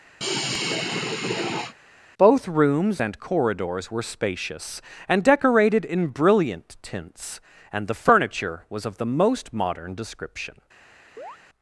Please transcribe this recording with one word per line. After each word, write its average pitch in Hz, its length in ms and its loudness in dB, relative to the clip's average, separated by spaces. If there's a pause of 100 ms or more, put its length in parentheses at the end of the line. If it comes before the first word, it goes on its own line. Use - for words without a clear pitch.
(2250)
Both 226 300 6
rooms 156 540 2
and 107 200 -2
corridors 101 720 -2
were 113 140 -6
spacious - 800 -8 (260)
and 185 160 2
decorated 226 600 4
in 170 240 -2
brilliant 147 760 2
tints, - 560 -12 (320)
and 104 160 -4
the 110 100 -4
furniture 104 720 2
was 104 160 -8
of 104 120 -8
the 117 80 -4
most 180 460 0
modern 92 440 -4
description. - 680 -12 (1000)